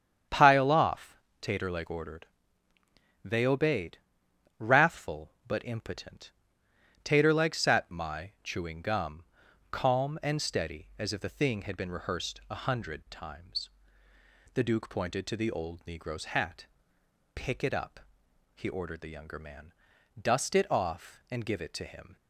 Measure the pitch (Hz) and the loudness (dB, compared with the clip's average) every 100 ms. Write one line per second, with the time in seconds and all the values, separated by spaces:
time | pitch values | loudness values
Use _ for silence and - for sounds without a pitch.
0 | _ _ _ - 143 139 135 156 107 - | _ _ _ 8 10 10 6 6 4 0
1 | - - _ _ - 95 92 85 82 85 | -10 -20 _ _ -4 -2 -2 -4 -4 -8
2 | 78 80 - _ _ _ _ _ _ _ | -8 -12 -18 _ _ _ _ _ _ _
3 | _ _ 101 113 123 135 156 127 82 - | _ _ -2 2 4 4 2 2 -4 -12
4 | _ _ _ _ _ _ 110 131 165 - | _ _ _ _ _ _ 8 8 8 4
5 | - 76 76 _ - 107 - 113 - 90 | -8 -8 -10 _ -4 -4 -4 -8 -6 -10
6 | - 90 - _ _ _ _ _ _ _ | -10 -18 -20 _ _ _ _ _ _ _
7 | - 147 156 156 160 - 143 113 - 85 | 2 4 6 4 0 0 4 2 2 -8
8 | 80 78 87 _ - 101 82 82 82 107 | -6 -6 -10 _ -8 -6 -6 -6 -2 -2
9 | 78 78 - _ - _ _ - 135 127 | -2 -8 -20 _ -20 _ _ 2 4 4
10 | 139 156 147 151 - 104 80 78 - - | 0 -4 -2 -2 -2 -2 -2 -8 -16 -8
11 | 107 104 98 - 143 107 98 95 92 87 | -6 -4 -6 0 0 0 -6 -6 -6 -6
12 | - 87 - - - 104 - 123 80 76 | -4 -4 -4 -8 -12 -6 -4 -4 -4 -12
13 | - - 78 73 90 - - _ _ _ | -12 -14 -12 -14 -10 -10 -10 _ _ _
14 | - - _ _ _ - 117 113 - 107 | -20 -20 _ _ _ -2 2 0 0 -4
15 | 90 98 - 107 110 82 82 85 - 82 | -2 -4 -4 -2 -2 -2 -6 -8 -12 -10
16 | - 78 - 143 87 - - _ _ _ | -8 -8 -4 -2 -2 -8 -20 _ _ _
17 | _ _ _ - - 123 139 101 - - | _ _ _ -8 -6 -2 -2 -2 -6 -14
18 | - _ _ _ _ _ - 95 85 78 | -20 _ _ _ _ _ -6 -4 -6 -10
19 | 80 76 78 76 76 73 80 _ _ _ | -10 -12 -12 -12 -12 -16 -20 _ _ _
20 | _ - 113 127 - 190 196 127 90 80 | _ -4 2 2 4 0 2 2 0 -4
21 | - - _ 120 110 98 78 - 87 - | -14 -20 _ -6 -4 -4 -6 -10 -12 -12
22 | - - | -18 -20